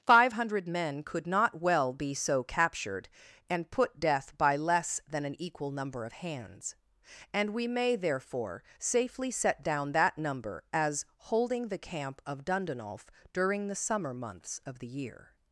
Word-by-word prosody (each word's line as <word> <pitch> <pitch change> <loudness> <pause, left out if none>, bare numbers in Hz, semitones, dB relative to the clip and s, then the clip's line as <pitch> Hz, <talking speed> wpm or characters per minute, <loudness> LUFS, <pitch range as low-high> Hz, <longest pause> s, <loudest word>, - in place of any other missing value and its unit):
Five 240 0 +11
hundred 210 -5 -1
men 165 -4 -2
could 170 +1 -5
not 190 -2 +4
well 170 -8 +4
be 140 +1 -4
so 135 -1 +2
captured 165 +5 +1 0.4
and 170 -2 -2
put 250 -2 +2
death 145 -3 +1
by 145 -2 +6
less 170 +3 +2
than 150 -1 -3
an 140 0 -5
equal 155 -5 -6
number 135 -4 -5
of 115 - -10
hands, 120 - -8 0.6
and 205 +1 +3
we 235 +1 -1
may, 245 0 +3
therefore, 130 - -3
safely 250 +1 +1
set - - +2
down 145 -4 0
that 160 -1 +5
number 130 -9 -5
as 150 -2 +1
holding 240 +1 0
the 190 -3 -4
camp 150 -5 -7
of 140 -1 -8
Dundonolf 155 - -3 0.2
during 200 +2 +1
the 200 - -4
summer 200 - 0
months 115 -7 -8
of 130 -2 -11
the 125 - -10
year. 130 -2 -10
160 Hz, 160 wpm, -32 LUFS, 140-200 Hz, 0.6 s, Five